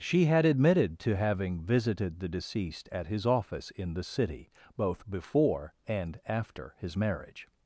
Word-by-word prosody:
She 175 0 +4
had 160 +1 +6
admitted 150 - +5
to 105 +4 +1
having 95 -4 -1
visited 100 -4 0
the 95 - -4
deceased 90 0 -5
at - - -6
his 105 +1 -3
office 120 -4 +1
in 90 -4 -6
the 90 +2 -4
City, - - -3 0.2
both - - -3
before 95 - +1
and 95 -7 -4
after 110 0 -5
his 90 - -8
marriage. 105 0 -3
105 Hz, 155 wpm, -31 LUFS, 90-120 Hz, 0.2 s, had